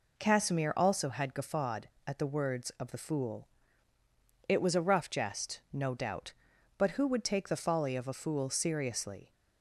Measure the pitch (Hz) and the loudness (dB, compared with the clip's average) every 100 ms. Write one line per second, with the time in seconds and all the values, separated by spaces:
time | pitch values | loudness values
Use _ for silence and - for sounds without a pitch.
0 | _ _ 214 208 - 170 151 - 185 196 | _ _ 2 4 4 2 2 4 4 4
1 | 143 123 139 - - 156 131 107 - _ | -2 -2 -2 -4 -4 -2 -2 -4 -8 _
2 | - 139 143 147 139 127 - - 123 - | -8 -2 -2 0 0 -2 -6 -8 -8 -8
3 | - 156 123 107 - _ _ _ _ _ | -2 -2 -2 -4 -12 _ _ _ _ _
4 | _ _ _ _ - 196 180 175 170 190 | _ _ _ _ 0 4 4 4 4 2
5 | - 147 107 - - - _ 139 135 127 | 2 -2 -2 -4 -8 -10 _ -4 -2 -2
6 | 117 92 - - _ _ _ _ 196 - | -4 -4 -10 -18 _ _ _ _ 0 2
7 | 277 247 - 196 - 156 - 165 143 127 | 2 2 0 -2 0 -2 2 2 2 -2
8 | 127 131 160 147 135 - 170 156 131 110 | -4 -6 -2 0 0 0 0 0 -2 -4
9 | - 98 87 _ _ _ | -6 -12 -16 _ _ _